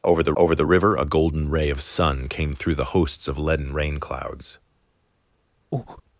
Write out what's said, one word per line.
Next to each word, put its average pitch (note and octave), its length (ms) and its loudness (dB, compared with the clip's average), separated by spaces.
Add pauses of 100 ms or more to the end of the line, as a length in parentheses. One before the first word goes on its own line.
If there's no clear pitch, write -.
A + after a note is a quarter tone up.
Over E2+ 200 4
the D#2+ 120 2
over E2 200 4
the D#2+ 100 2
river F2+ 320 4
a D#2 80 0
golden D#2 460 0
ray D2+ 180 0
of C#2 140 -2
sun C2+ 440 2
came D2 280 -4
through D#2+ 220 -2
the C#2 180 -4
hosts E2 340 0
of C#2 100 -4
leaden D2+ 360 -2
rain D2 260 -2
clouds. - 600 -10 (1600)